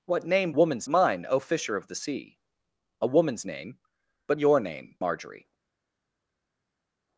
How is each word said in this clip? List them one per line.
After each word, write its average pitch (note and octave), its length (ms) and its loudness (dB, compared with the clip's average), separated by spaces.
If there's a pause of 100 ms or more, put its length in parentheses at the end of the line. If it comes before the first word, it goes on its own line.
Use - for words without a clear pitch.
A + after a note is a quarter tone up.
What F3 200 -2
name F#3 260 2
woman's C#3 380 2
mine, C3+ 380 2
O C3+ 120 0
fisher C#3+ 360 -4
of F2+ 120 -6
the - 80 -12
sea?" F2 440 -10 (640)
"A A#2 60 0
woman's C#3+ 380 2
name, D#2+ 340 -12 (480)
but D3+ 100 0
your C#3+ 220 4
name, D#2 380 -10
Marjorie." D#2+ 500 -6 (1700)